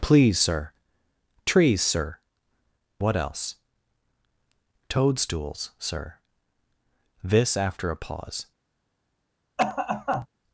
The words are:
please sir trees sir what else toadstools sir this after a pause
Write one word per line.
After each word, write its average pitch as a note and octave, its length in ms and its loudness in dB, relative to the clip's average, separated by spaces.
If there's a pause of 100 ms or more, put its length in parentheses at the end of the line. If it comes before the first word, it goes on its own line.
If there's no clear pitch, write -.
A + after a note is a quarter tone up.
please C3 380 6
sir D2+ 340 -2 (720)
trees D3 360 4
sir D#2+ 360 -2 (840)
what G#2 140 2
else - 400 -6 (1300)
toadstools C3 920 -2
sir D#2 380 -8 (1040)
this G#2+ 340 2
after F#2 320 -4
a D#2+ 60 -4
pause - 500 -12 (2000)